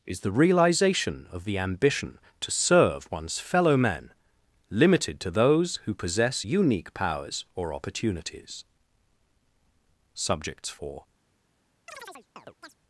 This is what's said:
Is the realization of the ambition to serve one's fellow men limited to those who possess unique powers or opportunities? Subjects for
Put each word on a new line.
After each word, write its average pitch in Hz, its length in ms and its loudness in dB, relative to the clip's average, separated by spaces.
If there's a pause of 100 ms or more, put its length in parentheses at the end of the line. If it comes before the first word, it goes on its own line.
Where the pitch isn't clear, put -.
Is - 140 -10
the 98 100 -2
realization 170 1000 2
of 87 140 -10
the 101 140 -2
ambition 95 580 0 (220)
to - 120 -6
serve 110 600 2
one's 80 280 -8
fellow 170 380 2
men 107 360 0 (580)
limited 139 480 4
to 92 120 -6
those 147 540 2
who 110 80 -4
possess 104 520 -2
unique 127 500 0
powers 78 520 -6 (120)
or 85 160 -4
opportunities? - 920 -8 (1500)
Subjects - 540 -6
for 71 400 -12 (1800)